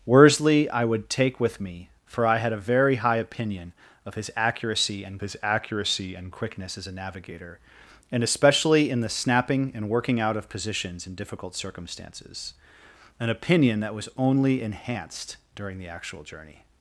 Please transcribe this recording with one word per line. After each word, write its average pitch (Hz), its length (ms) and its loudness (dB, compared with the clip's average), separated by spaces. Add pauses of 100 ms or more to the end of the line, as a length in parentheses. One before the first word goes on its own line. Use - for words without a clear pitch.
Worsley 147 600 8
I 117 160 0
would 113 260 0
take 131 300 0
with 117 220 0
me, 87 280 -10 (160)
for - 200 0
I 113 140 4
had 113 140 -2
a 101 140 -6
very 131 280 4
high 117 220 2
opinion 101 560 -6 (300)
of 101 120 -12
his 104 200 -8
accuracy 110 680 -2
and 98 180 -12
his 104 220 -8
accuracy 104 720 -2
and 90 200 -12
quickness 95 460 -10
as 95 80 -12
a 98 60 -12
navigator, 92 680 -12 (520)
and 123 140 0
especially 147 640 4
in 120 140 0
the 107 80 -2
snapping 127 640 0
and 107 160 -6
working 120 300 0
out 110 180 0
of 101 100 -10
positions 95 580 -8
in 92 80 -12
difficult 98 400 -10
circumstances, - 1000 -12 (680)
an 117 80 -2
opinion 117 520 4
that 104 140 -4
was 107 220 -10
only 131 460 2
enhanced 107 760 -8 (180)
during 98 240 -10
the 90 100 -12
actual 85 340 -12
journey. 78 400 -18 (200)